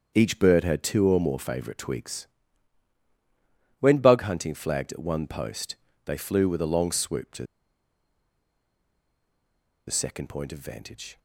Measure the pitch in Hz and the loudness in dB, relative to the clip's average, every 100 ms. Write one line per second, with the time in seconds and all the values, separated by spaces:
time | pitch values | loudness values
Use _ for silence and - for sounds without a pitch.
0 | _ 110 113 - 95 85 85 73 - 107 | _ 2 2 4 6 6 4 -2 -2 2
1 | 98 92 82 67 - 62 58 - - 62 | 4 4 0 -4 -6 -8 -8 -12 -8 -8
2 | - - - _ _ _ _ _ _ _ | -8 -14 -14 _ _ _ _ _ _ _
3 | _ _ _ _ _ _ _ _ 135 143 | _ _ _ _ _ _ _ _ 4 6
4 | 127 123 101 85 80 73 - 71 65 - | 8 6 2 -4 -6 -6 -4 -4 -6 -8
5 | 82 80 76 - 57 - - - _ _ | -4 -4 -4 -6 -8 -8 -12 -16 _ _
6 | - 73 - 98 95 85 80 85 87 - | -10 -8 -2 2 2 0 0 0 0 -2
7 | - 71 - - 62 _ _ _ _ _ | -4 -6 -8 -14 -14 _ _ _ _ _
8 | _ _ _ _ _ _ _ _ _ _ | _ _ _ _ _ _ _ _ _ _
9 | _ _ _ _ _ _ _ _ - - | _ _ _ _ _ _ _ _ -8 -6
10 | 67 - 69 69 71 78 69 57 50 - | -6 -8 -10 -10 -10 -12 -14 -14 -18 -18
11 | - - | -18 -18